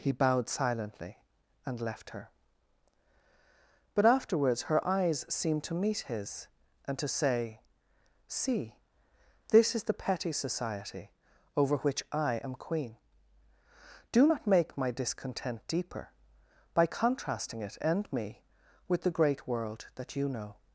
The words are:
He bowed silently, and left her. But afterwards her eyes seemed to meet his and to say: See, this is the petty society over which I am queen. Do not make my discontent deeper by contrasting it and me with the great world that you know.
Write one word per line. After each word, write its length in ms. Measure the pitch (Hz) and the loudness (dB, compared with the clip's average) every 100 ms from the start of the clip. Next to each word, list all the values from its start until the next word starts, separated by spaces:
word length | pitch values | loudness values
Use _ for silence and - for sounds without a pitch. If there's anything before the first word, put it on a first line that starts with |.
He 100 | 143 | -2
bowed 380 | 127 131 127 117 | 2 4 4 0
silently, 680 | - 131 117 107 - 90 - _ _ _ _ | -2 -2 -2 -6 -8 -12 -12 _ _ _ _
and 160 | - 120 | -8 -4
left 300 | 113 110 - | -4 -6 -12
her. 220 | 104 107 _ _ _ _ _ _ _ _ _ _ _ _ _ _ _ _ | -12 -14 _ _ _ _ _ _ _ _ _ _ _ _ _ _ _ _
But 100 | - | 4
afterwards 600 | 214 262 - 165 135 120 | 6 4 2 2 4 2
her 200 | - 156 - | 2 2 2
eyes 400 | 190 180 147 - | 2 2 0 -4
seemed 340 | - 160 151 | -4 0 -2
to 100 | - | -2
meet 300 | 170 208 214 - | -2 -2 -4 -4
his 400 | 113 101 - - _ _ _ | -6 -6 -12 -16 _ _ _
and 120 | - 135 | -8 -4
to 100 | 143 | -4
say: 540 | - 143 120 117 110 _ _ _ _ _ _ _ | 0 2 2 -2 -8 _ _ _ _ _ _ _
See, 520 | - - 226 110 - _ _ _ _ _ _ - | -6 -2 -2 -4 -12 _ _ _ _ _ _ 6
this 260 | 220 220 226 | 6 6 -2
is 80 | |
the 160 | - 196 | -4 -4
petty 320 | - 180 170 | -2 -2 -2
society 760 | 151 131 - 117 104 98 95 101 _ _ _ _ | -4 -6 -4 -4 -6 -8 -12 -14 _ _ _ _
over 220 | - 139 143 | 0 2 2
which 260 | 143 - - | 0 -2 -4
I 260 | 151 147 117 | -2 0 -2
am 100 | 131 | -4
queen. 440 | 127 - 165 123 110 _ _ _ _ _ _ _ - - - _ | -10 -4 -4 -4 -12 _ _ _ _ _ _ _ -20 -20 -20 _
Do 160 | 226 302 | 6 6
not 200 | 311 - | 4 4
make 300 | 190 165 - | 4 2 -2
my 160 | 131 | -2
discontent 720 | 123 127 - 127 127 127 117 - | -2 -4 -4 -8 -6 -6 -6 -4
deeper 440 | 165 180 - - _ _ - _ _ _ | -4 -4 -10 -12 _ _ -20 _ _ _
by 140 | - 170 | 2 2
contrasting 720 | - 240 254 - 113 - 113 | 4 0 0 -4 -4 -4 -6
it 160 | 104 - | -8 -4
and 320 | 156 180 208 | 0 0 -2
me 320 | 131 107 117 _ _ _ _ - | -4 -4 -10 _ _ _ _ -4
with 140 | 175 | 0
the 140 | 185 170 | 0 2
great 300 | 151 135 - | 2 2 -4
world 400 | 120 110 110 - - | -4 -4 -8 -12 -12
that 180 | 123 | -8
you 140 | 139 139 | -4 -2
know. 300 | 123 104 - _ | -4 -8 -14 _